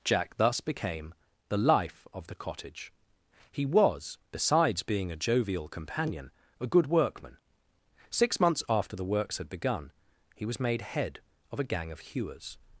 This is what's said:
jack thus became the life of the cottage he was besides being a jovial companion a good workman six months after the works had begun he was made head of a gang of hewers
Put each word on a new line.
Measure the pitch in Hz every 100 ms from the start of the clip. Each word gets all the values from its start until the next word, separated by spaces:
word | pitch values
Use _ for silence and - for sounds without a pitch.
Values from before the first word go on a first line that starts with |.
jack | - 101 87 -
thus | 113 120
became | - - 98 80 78 - _ _ _
the | 104
life | 127 139 85 - -
of | 95 80
the |
cottage | - - - 73 - - _ _ _ _ _ -
he | -
was | 139 185 180 73 - - _
besides | - - 160 151 92
being | - 101 92
a | 80
jovial | 113 123 98 92 78
companion | - 78 - 160 78 67 _ _ _
a | 123
good | 175 139
workman | 165 123 - - - _ _ _ _ _ _ -
six | - 233 -
months | 175 160 -
after | 110 -
the | 95
works | 92 104 104 -
had | 78
begun | 87 131 98 73 _ _ _ _
he | -
was | 107 117
made | 123 117
head | 107 156 92 - _ _ _
of | 117
a |
gang | 135 87 80
of | 80
hewers | - 135 92 69 - - - -